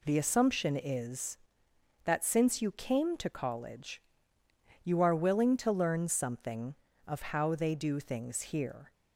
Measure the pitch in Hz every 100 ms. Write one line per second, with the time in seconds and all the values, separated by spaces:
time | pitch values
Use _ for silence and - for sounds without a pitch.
0 | - 147 143 240 262 - 160 143 143 131
1 | 117 127 - - _ _ _ _ _ _
2 | - 165 - 226 247 - 214 - - 262
3 | 330 339 175 - 131 117 117 117 143 -
4 | _ _ _ _ _ _ _ - 175 175
5 | 175 160 180 202 240 254 226 196 170 165
6 | 170 - 131 120 - 113 120 143 _ _
7 | - 151 - 151 156 160 160 156 151 143
8 | - 120 123 120 - 156 127 117 - _
9 | _